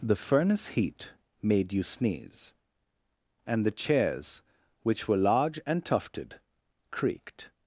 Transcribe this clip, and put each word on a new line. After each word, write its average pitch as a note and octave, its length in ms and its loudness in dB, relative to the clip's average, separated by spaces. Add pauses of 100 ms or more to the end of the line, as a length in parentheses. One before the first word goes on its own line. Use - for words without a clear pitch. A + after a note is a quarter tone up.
The A2 120 4
furnace F3 540 2
heat - 420 -4 (320)
made G2 300 2
you G2 100 0
sneeze, D#2 720 -4 (880)
and A2+ 220 0
the G#2+ 80 2
chairs, F#2 680 -2 (420)
which - 240 0
were G#2+ 80 4
large B2 500 2
and C#3 180 -2
tufted, - 540 -4 (540)
creaked. - 580 -6 (160)